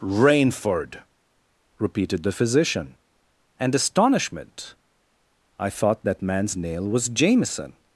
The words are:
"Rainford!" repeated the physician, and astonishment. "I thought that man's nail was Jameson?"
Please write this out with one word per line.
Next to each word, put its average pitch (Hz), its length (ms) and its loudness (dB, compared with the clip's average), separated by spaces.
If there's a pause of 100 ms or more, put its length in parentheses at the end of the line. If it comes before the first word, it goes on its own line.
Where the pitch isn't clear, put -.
"Rainford!" 107 1000 2 (720)
repeated 95 460 -2
the 98 80 0
physician, 117 640 0 (640)
and 127 160 0
astonishment. 185 1000 0 (840)
"I 98 100 -2
thought 107 340 0
that 98 180 -2
man's 95 360 -2
nail 85 300 -4
was 120 220 0
Jameson?" 123 640 0 (220)